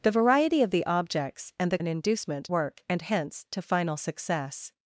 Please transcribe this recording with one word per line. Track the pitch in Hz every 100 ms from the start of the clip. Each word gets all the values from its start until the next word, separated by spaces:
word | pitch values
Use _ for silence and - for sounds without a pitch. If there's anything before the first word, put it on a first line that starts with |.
The | 220 220
variety | 233 277 311 311
of | 220
the | 175 -
objects | 175 175 156 135 - - -
and | 180
the | 175
an | 170
inducement | 165 208 220 - 143 139
work | 175 147 _ -
and | 175
hence | 165 208 147 - -
to | -
final | - 180 170 151
success. | - - - 165 139 - - _ _